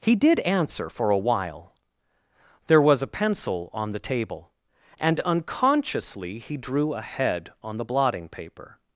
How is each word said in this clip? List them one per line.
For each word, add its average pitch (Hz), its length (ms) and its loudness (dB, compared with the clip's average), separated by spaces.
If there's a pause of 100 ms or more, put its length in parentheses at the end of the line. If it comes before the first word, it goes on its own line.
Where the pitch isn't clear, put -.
He 233 140 4
did 302 240 4
answer 165 500 -2
for 110 220 0
a 101 80 6
while. 92 560 -2 (920)
There 156 140 8
was 143 200 6
a 131 60 -2
pencil 104 680 -2
on 107 180 -4
the 101 80 -4
table, 107 520 -6 (460)
and 156 240 0
unconsciously 165 1200 -2
he 147 160 -8
drew 139 380 -2
a 110 80 -6
head 98 500 -4 (120)
on 107 140 -8
the 113 80 -4
blotting 120 440 0
paper. - 500 -16 (160)